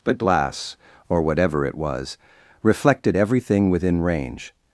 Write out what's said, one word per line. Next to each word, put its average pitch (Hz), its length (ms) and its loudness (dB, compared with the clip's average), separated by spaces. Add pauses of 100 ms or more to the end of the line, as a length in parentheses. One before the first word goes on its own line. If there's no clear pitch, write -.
But 123 140 -2
glass, 80 580 -2 (340)
or 87 120 2
whatever 76 440 0
it 69 100 -6
was, 67 420 -8 (460)
reflected 110 540 2
everything 101 540 2
within 87 320 0
range. 71 520 -4 (200)